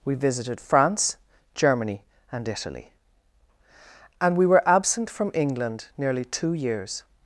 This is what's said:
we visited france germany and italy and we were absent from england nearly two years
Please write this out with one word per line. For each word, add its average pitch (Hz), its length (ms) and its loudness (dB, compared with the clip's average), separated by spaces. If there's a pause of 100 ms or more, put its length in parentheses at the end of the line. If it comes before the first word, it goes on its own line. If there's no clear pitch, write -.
we 139 120 -2
visited 123 440 -2
france 160 580 2 (360)
germany 117 480 0 (300)
and 120 160 -8
italy 76 440 -10 (1300)
and 180 160 2
we 180 120 4
were 180 200 6
absent 190 440 2
from 208 240 -4
england 123 600 -4
nearly 131 300 -2
two 165 280 -4
years 117 500 -4 (220)